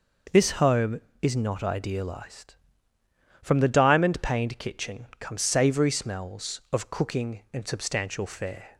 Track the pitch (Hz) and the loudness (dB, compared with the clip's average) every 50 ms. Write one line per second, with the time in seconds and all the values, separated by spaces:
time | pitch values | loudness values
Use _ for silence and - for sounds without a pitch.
0 | _ _ _ _ _ - - 196 196 - - - 151 135 123 117 117 107 113 - | _ _ _ _ _ 6 6 6 6 6 0 2 4 4 4 4 2 0 -2 -6
1 | _ _ _ _ - 143 123 127 110 107 98 98 110 98 95 98 98 98 95 95 | _ _ _ _ -2 0 0 0 0 -2 -2 -2 -2 -4 -4 -4 -4 -4 -4 -4
2 | 95 90 87 - - - - - - - - _ _ _ _ _ _ _ _ _ | -4 -6 -8 -10 -14 -16 -20 -20 -20 -20 -20 _ _ _ _ _ _ _ _ _
3 | _ _ _ _ _ _ _ _ - - 143 139 131 131 123 143 131 135 147 160 | _ _ _ _ _ _ _ _ 0 0 2 4 4 4 4 6 6 8 6 6
4 | 175 180 175 - - - 127 117 117 117 120 _ - 113 - - - - 98 98 | 4 2 0 -2 -2 -2 -2 -2 -2 -4 -6 _ -10 -10 -8 -8 -10 -10 -10 -14
5 | 120 - - _ - - 110 104 - - - 131 131 139 131 139 147 147 135 - | -16 -20 -18 _ -14 -12 -8 -4 -4 0 2 4 4 4 4 4 2 2 0 -2
6 | - 120 98 92 92 90 101 101 - - - - _ _ - 120 - _ - - | -6 -6 -8 -8 -8 -10 -12 -12 -10 -12 -12 -12 _ _ -4 -4 -4 _ -4 -4
7 | 151 - - 131 117 117 113 104 _ _ - 127 110 - - 104 - - - 107 | -4 -2 -2 -4 -4 -4 -8 -12 _ _ -10 -10 -6 -6 -8 -8 -6 -4 -4 -4
8 | 98 95 - - 101 - - - 101 92 92 - - - - | -4 -4 -6 -8 -8 -8 -8 -10 -10 -10 -10 -12 -18 -20 -20